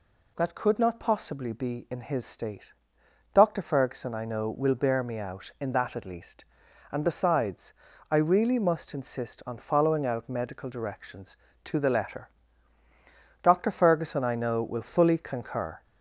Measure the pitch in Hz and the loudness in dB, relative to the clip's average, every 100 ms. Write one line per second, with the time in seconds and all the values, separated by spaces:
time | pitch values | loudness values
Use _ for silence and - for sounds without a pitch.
0 | _ _ _ - 170 - 214 214 233 233 | _ _ _ -4 -4 0 0 2 0 0
1 | - 214 - 139 123 113 127 120 - 123 | -2 0 0 -2 -6 -4 -4 -4 -8 -10
2 | 117 135 - - 113 101 - _ _ _ | -4 -4 -2 -4 -6 -8 -16 _ _ _
3 | _ _ _ - 214 - - 143 131 - | _ _ _ 6 6 4 0 2 2 0
4 | 127 113 113 110 110 - 139 127 139 131 | -4 -6 -4 -2 -2 0 0 2 2 0
5 | 123 110 98 98 - _ 139 127 123 120 | -2 -6 -6 -8 -14 _ -2 0 -2 -6
6 | 98 87 - - - _ _ - - 147 | -8 -12 -12 -18 -20 _ _ -20 -8 -2
7 | 151 - 180 156 107 90 - _ - - | 0 2 2 2 0 -4 -12 _ -20 -20
8 | _ 156 156 190 233 254 190 165 - 143 | _ 0 4 4 4 2 0 0 -4 -4
9 | - - 120 - - 117 - 147 156 156 | -4 -2 -4 -6 -6 -12 0 2 4 2
10 | 135 117 - 123 123 - 131 123 110 92 | 0 -2 -4 -4 -4 -6 -10 -6 -6 -8
11 | - 98 95 - _ _ - 156 139 120 | -16 -14 -16 -16 _ _ -4 0 2 2
12 | 95 - - _ _ _ _ _ _ _ | 0 -10 -16 _ _ _ _ _ _ _
13 | - - _ _ 175 180 214 - 170 156 | -20 -20 _ _ 4 4 0 4 4 4
14 | 160 147 123 117 117 117 113 117 - - | 0 -2 -2 -2 0 -2 -2 -6 -2 4
15 | 170 165 - 123 - 120 82 80 _ _ | 4 4 -2 -10 -6 -6 -6 -10 _ _